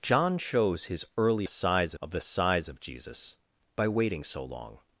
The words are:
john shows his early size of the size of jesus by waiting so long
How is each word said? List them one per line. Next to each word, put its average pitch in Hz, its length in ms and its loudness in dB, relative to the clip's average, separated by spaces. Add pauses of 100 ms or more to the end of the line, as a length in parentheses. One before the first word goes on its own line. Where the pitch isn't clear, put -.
john 170 380 2
shows 104 460 2
his 87 220 -4 (120)
early 110 300 2
size 90 560 2
of 80 80 -8
the 85 100 -2
size 90 480 2
of 82 120 -12
jesus - 560 -10 (400)
by 107 100 2
waiting 107 380 0
so 67 200 -6
long 58 360 -12 (200)